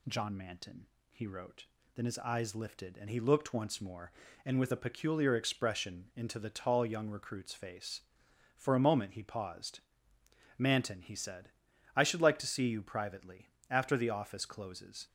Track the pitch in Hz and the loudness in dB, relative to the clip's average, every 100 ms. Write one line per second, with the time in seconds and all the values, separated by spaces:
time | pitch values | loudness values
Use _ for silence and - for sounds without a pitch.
0 | - - 107 98 92 90 - - - _ | -4 -2 -2 -4 -8 -12 -14 -16 -20 _
1 | _ _ 110 95 90 - - _ _ - | _ _ -6 -6 -10 -16 -20 _ _ -4
2 | 120 - 123 117 113 107 107 - 92 90 | -4 -2 -2 0 0 -4 -8 -8 -14 -10
3 | 101 117 117 147 151 117 104 - 98 87 | -6 0 6 6 6 -4 -4 -6 -6 -8
4 | 87 - - - 131 131 127 120 123 - | -12 -16 -20 -12 0 2 2 0 -2 -2
5 | 156 156 143 117 - - 117 104 101 87 | -2 4 4 4 0 0 0 0 -6 -8
6 | 95 - 117 117 107 - 131 120 117 110 | -12 -8 -6 -4 -8 -2 2 4 2 -2
7 | 107 104 - 101 - - 95 90 - - | -4 -8 -8 -10 -10 -12 -12 -10 -10 -12
8 | _ _ _ _ _ _ - 131 139 151 | _ _ _ _ _ _ 2 6 6 6
9 | 98 113 107 117 98 85 - - _ _ | 2 -8 -8 -6 -6 -8 -12 -14 _ _
10 | _ _ _ _ - - 131 135 - 92 | _ _ _ _ -20 -2 4 4 2 -8
11 | - 104 - 92 95 _ _ _ - - | -10 -8 -8 -10 -16 _ _ _ -2 4
12 | 143 175 160 147 139 - 127 110 95 110 | 4 8 6 6 -2 0 2 0 -4 -4
13 | 104 92 92 92 - _ _ 131 131 135 | -4 -8 -16 -20 -20 _ _ 0 2 2
14 | 117 104 101 101 - - 95 90 95 101 | 2 0 -4 -8 -8 -8 -10 -10 -14 -14
15 | - | -14